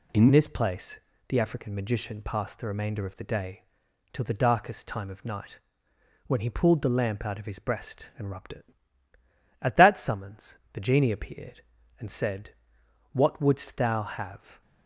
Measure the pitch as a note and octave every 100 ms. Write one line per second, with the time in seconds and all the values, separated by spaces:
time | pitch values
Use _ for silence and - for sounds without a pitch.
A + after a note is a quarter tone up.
0 | _ G#2+ A#2+ C#3+ D3+ - A2 F2+ - -
1 | _ _ _ B2+ A2 A#2+ G#2+ G2+ G2 A#2+
2 | - G#2+ - A2 F#2+ - A2+ G2+ G#2+ G#2+
3 | G2 - G#2 A2 F#2 F#2+ _ _ _ _
4 | _ - A#2 G#2+ B2 A2+ - A2 - A2+
5 | G2 F#2+ A#2+ G2+ - - _ _ _ _
6 | _ _ _ B2+ A2+ - E3+ E3 C3+ B2
7 | A#2+ G#2 G#2+ G2+ G#2 G2 - A2 - -
8 | - - G2+ F#2 - E2 - _ _ _
9 | _ _ _ _ _ _ C3 - F#3+ G#3
10 | - G2+ G2 A2 - - _ - G#2+ C#3
11 | C3 G2+ - - - - _ _ _ _
12 | G#2+ - A2+ G2 G#2 _ _ _ _ _
13 | _ B2+ D3+ - C#3+ C#3 - - A#2+ A2+
14 | G#2 - F#2+ G2 - - _ _